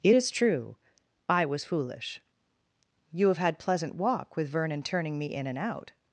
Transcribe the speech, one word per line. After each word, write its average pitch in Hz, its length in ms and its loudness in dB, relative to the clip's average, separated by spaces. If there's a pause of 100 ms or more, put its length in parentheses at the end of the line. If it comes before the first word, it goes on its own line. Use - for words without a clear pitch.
"It 202 120 8
is 247 180 4
true. 131 460 0 (520)
I 175 160 4
was 143 200 -2
foolish." - 580 -6 (880)
"You 190 180 2
have 175 100 2
had 170 200 2
pleasant 165 360 0
walk 214 420 -2
with 156 120 -2
Vernon 151 340 -2
turning 156 360 -2
me 147 80 -2
in 139 200 -4
and 131 120 -4
out?" - 340 -6 (200)